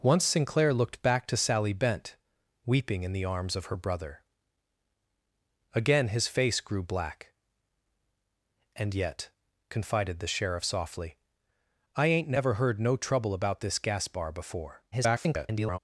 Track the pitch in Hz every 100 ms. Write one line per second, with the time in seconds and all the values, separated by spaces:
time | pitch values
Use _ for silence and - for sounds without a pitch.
0 | 127 175 - 165 139 160 156 123 120 -
1 | 127 123 - 117 - 110 104 98 123 95
2 | - - _ _ _ _ - 131 - 95
3 | 90 95 92 92 92 95 - 95 95 90
4 | 78 71 _ _ _ _ _ _ _ _
5 | _ _ _ _ _ _ _ 117 113 147
6 | 120 113 - - 131 - - 101 87 92
7 | 80 - - _ _ _ _ _ _ _
8 | _ _ _ _ _ _ _ - 104 95
9 | 87 - - _ _ _ _ 117 98 110
10 | 95 85 90 - 98 87 - 98 85 -
11 | 85 - _ _ _ _ _ _ _ -
12 | 156 165 156 131 131 104 127 107 117 131
13 | - 131 110 95 101 98 104 - 107 101
14 | - 92 80 85 - 87 76 - _ 120
15 | 117 117 165 107 71 110 107 90